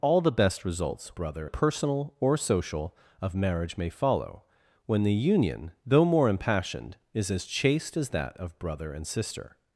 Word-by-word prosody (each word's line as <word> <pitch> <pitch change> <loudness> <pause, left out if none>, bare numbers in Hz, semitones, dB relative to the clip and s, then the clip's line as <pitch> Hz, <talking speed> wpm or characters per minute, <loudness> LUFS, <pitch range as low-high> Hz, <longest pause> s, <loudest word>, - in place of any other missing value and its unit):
All 165 +6 +6
the 165 -3 +3
best 100 - +2
results, 90 -1 -4
brother 80 -2 -7
personal 145 - -1
or 135 +3 +4
social, 85 - -1 0.3
of 95 0 -4
marriage 90 -1 -1
may 85 -2 -3
follow, 125 +4 -1 0.5
when 105 -2 +2
the 105 0 +3
union, 115 - +2
though 150 +5 +7
more 160 -6 +5
impassioned, 95 -7 -1 0.2
is 105 -3 -1
as 95 -2 -2
chaste 145 - +1
as 145 -6 -1
that - - -4
of 90 -2 -10
brother 80 -3 -7
and 80 +3 -10
sister. - - -6
100 Hz, 165 wpm, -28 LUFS, 85-140 Hz, 0.5 s, though